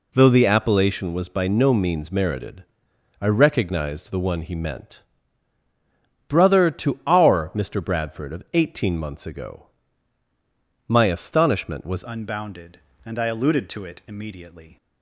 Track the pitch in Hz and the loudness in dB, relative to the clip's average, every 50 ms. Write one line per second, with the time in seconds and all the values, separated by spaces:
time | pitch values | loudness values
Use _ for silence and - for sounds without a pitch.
0 | _ _ _ 127 135 135 120 127 120 98 104 110 - 117 104 98 98 98 98 - | _ _ _ 6 6 8 8 6 4 4 2 2 2 2 2 4 2 2 0 -2
1 | 101 87 85 90 87 - _ 95 92 92 101 113 131 139 127 107 92 90 85 78 | -6 -4 -4 -4 -6 -4 _ -4 -2 0 2 2 2 4 4 2 2 0 -2 -2
2 | 76 80 92 98 98 85 71 64 60 52 - 90 - _ _ _ _ _ _ _ | -6 -4 -2 -2 0 0 -2 -4 -8 -12 -16 -18 -20 _ _ _ _ _ _ _
3 | _ _ _ _ 101 104 104 107 139 147 - 120 101 85 92 82 73 73 76 73 | _ _ _ _ -2 0 4 4 4 4 4 0 -2 -2 -2 -4 -4 -4 -6 -8
4 | - - - 92 90 95 87 85 82 80 90 82 82 78 65 - - _ - - | -10 -6 -4 -2 -2 -2 -2 -4 -4 -6 -6 -6 -4 -6 -6 -8 -14 _ -20 -20
5 | _ _ _ _ _ _ _ _ _ _ _ _ _ _ _ _ _ _ _ _ | _ _ _ _ _ _ _ _ _ _ _ _ _ _ _ _ _ _ _ _
6 | _ _ _ _ _ _ 143 160 185 190 190 190 180 165 - - - 147 127 - | _ _ _ _ _ _ 2 4 4 6 6 4 4 2 0 -2 -4 -4 -4 -2
7 | _ 139 170 185 170 139 101 85 78 78 - 107 101 - - 104 85 - 90 80 | _ 2 4 6 6 6 4 4 0 -4 -4 -6 -6 -2 -4 -6 -2 -2 -2 -2
8 | 78 76 - - 76 69 78 90 - _ - 170 160 147 _ - 123 95 87 82 | -2 -6 -8 -10 -10 -10 -10 -12 -10 _ 0 0 0 0 _ -4 -2 -2 -2 -2
9 | 78 73 69 - - 82 73 71 62 50 50 50 - _ _ _ _ _ _ _ | -4 -6 -10 -10 -12 -12 -10 -10 -12 -12 -14 -18 -20 _ _ _ _ _ _ _
10 | _ _ _ _ _ _ _ _ _ _ _ _ _ _ _ _ _ - 113 117 | _ _ _ _ _ _ _ _ _ _ _ _ _ _ _ _ _ 0 2 2
11 | 113 95 87 - - - - 156 165 151 107 92 - - 82 69 - 82 92 90 | 4 2 0 -2 -6 -2 0 2 2 2 0 -2 -4 -8 -10 -10 -6 -6 -8 -6
12 | - 120 117 113 110 101 107 104 107 104 92 87 85 87 90 - _ _ _ _ | -6 -10 -12 -10 -10 -8 -8 -10 -10 -12 -14 -16 -18 -20 -20 -20 _ _ _ _
13 | _ 113 113 117 117 113 113 110 123 147 160 135 98 - - 110 98 87 82 - | _ -10 -6 -4 -4 -4 -4 -2 -2 0 0 0 -4 -6 -12 -12 -12 -12 -16 -16
14 | _ - 107 101 107 107 101 90 85 87 87 85 80 80 78 _ _ _ _ _ | _ -14 -12 -12 -12 -12 -14 -16 -18 -18 -20 -20 -20 -20 -20 _ _ _ _ _